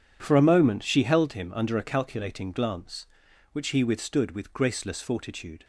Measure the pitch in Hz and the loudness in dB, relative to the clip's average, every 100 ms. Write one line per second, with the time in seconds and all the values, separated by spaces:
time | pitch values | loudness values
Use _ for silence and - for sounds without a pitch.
0 | _ _ - 147 151 180 139 101 - 143 | _ _ 4 6 8 8 6 2 0 0
1 | 117 160 156 101 90 98 113 113 - 135 | 2 2 0 -4 -8 -4 -2 -2 -2 -4
2 | 127 113 101 - 95 92 117 90 - - | -4 -8 -8 -8 -8 -4 -4 -4 -12 -18
3 | - _ _ _ _ 151 139 139 120 110 | -18 _ _ _ _ -8 -2 0 2 0
4 | - 147 117 98 - - 131 - 98 - | 0 -2 0 -4 -10 -2 -2 -2 -8 -8
5 | - 117 - - 87 80 | -6 -6 -6 -14 -14 -16